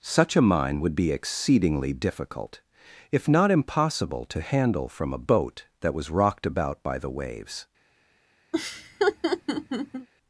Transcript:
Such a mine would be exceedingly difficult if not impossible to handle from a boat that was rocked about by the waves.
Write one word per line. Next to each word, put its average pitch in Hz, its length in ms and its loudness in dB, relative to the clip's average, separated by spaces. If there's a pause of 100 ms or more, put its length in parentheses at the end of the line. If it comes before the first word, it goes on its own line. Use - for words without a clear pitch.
Such - 340 2
a 180 60 6
mine 73 400 4
would 80 140 0
be 80 160 2
exceedingly 76 800 0
difficult - 680 -8 (500)
if 139 160 0
not 175 240 6
impossible 131 760 0
to - 160 -6
handle 104 480 0
from 69 260 -6
a 65 60 -4
boat 69 480 0 (140)
that 78 140 0
was 78 160 -6
rocked 98 360 2
about 73 380 -4
by 67 140 -4
the 67 120 -8
waves. 62 580 -10 (2750)